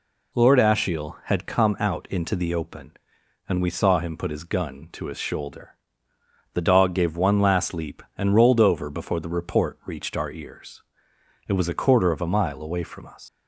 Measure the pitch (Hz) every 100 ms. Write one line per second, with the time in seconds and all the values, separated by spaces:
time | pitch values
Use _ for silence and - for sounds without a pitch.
0 | _ _ _ 120 120 135 107 104 - 82
1 | 76 - - 95 - - 110 101 101 80
2 | - 92 82 92 85 85 78 73 69 _
3 | _ _ _ _ - 90 90 - 98 87
4 | 82 80 87 76 85 95 78 67 78 -
5 | 76 69 - 82 71 - - _ _ _
6 | _ _ _ _ _ - 87 92 95 90
7 | 85 85 95 104 98 92 - 85 78 -
8 | - - 101 104 123 117 104 85 76 78
9 | - 85 82 85 85 113 80 - - 80
10 | - 82 76 80 71 64 - - _ _
11 | _ _ _ _ - 95 85 82 - 127
12 | 90 78 87 104 85 69 78 87 85 -
13 | - - - _